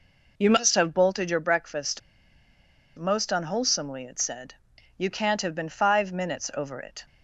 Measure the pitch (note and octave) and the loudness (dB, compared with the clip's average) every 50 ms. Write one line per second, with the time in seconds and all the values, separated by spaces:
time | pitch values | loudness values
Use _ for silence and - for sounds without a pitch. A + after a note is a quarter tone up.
0 | _ _ _ _ _ _ _ _ G3+ G3+ A3 A#3 A#3+ - - G3+ E3+ E3 D#3 F#3 | _ _ _ _ _ _ _ _ 6 6 6 6 4 4 4 4 2 4 4 4
1 | F#3 F#3+ F#3+ - F#3+ E3+ E3+ D#3+ D#3 E3+ E3+ E3+ - - - D3+ C#3 - - - | 4 4 4 0 -2 -2 -2 -2 2 2 0 0 0 -6 -10 -6 -6 -6 -8 -8
2 | _ _ _ _ _ _ _ _ _ _ _ _ _ _ _ _ _ _ _ D#3 | _ _ _ _ _ _ _ _ _ _ _ _ _ _ _ _ _ _ _ -6
3 | E3 F3+ G3+ G#3+ - - G3 F3 E3 D3+ F#3 A#3 B3+ A#3+ - E3 D3 C#3+ C3+ C3 | -2 0 0 0 0 -2 -2 -2 -2 -2 -2 -2 0 0 0 -2 -4 -8 -10 -12
4 | B2+ B2 - - - - A#2+ B2 B2+ D#3 - _ _ _ _ - - _ _ - | -12 -12 -6 -6 -6 -4 -6 -10 -12 -18 -20 _ _ _ _ -20 -20 _ _ -4
5 | F3+ F#3+ - - A3 G#3 G#3+ G3+ - F3 D#3 E3 D#3+ D#3+ - - G3+ G3+ G#3 G#3 | -4 -4 -2 0 0 0 0 0 -2 -4 -4 -4 -8 -8 -2 0 2 4 4 4
6 | G3+ F#3 F3+ F#3 F#3 F3 C#3 - - - - - D3 C#3 C3 B2 - - _ - | 2 0 -4 -4 -4 -4 -4 -6 -8 -8 -6 -6 -6 -6 -8 -12 -12 -14 _ -20
7 | - _ _ _ | -20 _ _ _